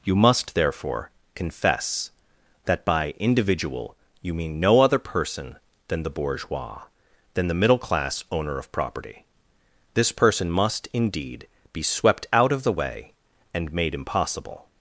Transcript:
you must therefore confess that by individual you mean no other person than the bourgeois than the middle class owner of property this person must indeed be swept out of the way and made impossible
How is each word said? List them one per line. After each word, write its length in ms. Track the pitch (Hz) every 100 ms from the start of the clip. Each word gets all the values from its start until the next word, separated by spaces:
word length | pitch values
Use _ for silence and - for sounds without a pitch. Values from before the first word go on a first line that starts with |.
you 120 | -
must 420 | 95 117 123 - 95
therefore 560 | 76 - 71 58 - _ _ -
confess 760 | 85 - 95 65 - - - _ _ _ _ _
that 220 | - 90 -
by 280 | 80 76 -
individual 800 | 110 123 98 90 80 62 55 _ _ _
you 120 | 90
mean 260 | 82 80 78
no 200 | 92 120
other 200 | 131 135
person 580 | - 90 76 - 67 71 _ _ -
than 140 | 85
the 60 | 78
bourgeois 760 | 76 71 67 - 69 58 - - _ _ _ _
than 140 | - 90
the 120 | 85
middle 180 | 107 123
class 460 | - 80 69 - -
owner 260 | 82 76 67
of 140 | -
property 540 | - 65 - 58 - _ _ _ _ _ _ _ -
this 180 | 117
person 360 | - 117 - 87
must 380 | 87 107 - -
indeed 540 | 123 113 80 67 62 - _ _
be 80 | 82
swept 460 | - - 110 - -
out 220 | 117 131
of 100 | 139
the 100 | 131
way 440 | 82 69 55 - _ _ _ _
and 180 | 85 80
made 220 | 85 82
impossible 760 | 71 67 98 82 - - - - _